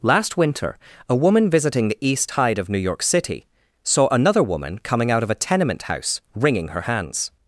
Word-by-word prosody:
Last 215 +1 +3
winter 160 -6 -1 0.3
a 125 - +1
woman 195 - +4
visiting 150 -9 +1
the 110 - -3
East 135 -1 +1
Tide 110 -4 0
of 100 - -5
New 100 -1 -2
York 95 -1 -4
City - - 0 0.4
saw 135 - +4
another 185 - +4
woman 80 - -5
coming 120 -1 0
out 115 0 +2
of 110 - -6
a - - +1
tenement 185 - -1
house - - -3 0.2
wringing 115 - 0
her 85 +2 -7
hands. - - -3
125 Hz, 195 wpm, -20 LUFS, 105-165 Hz, 0.4 s, woman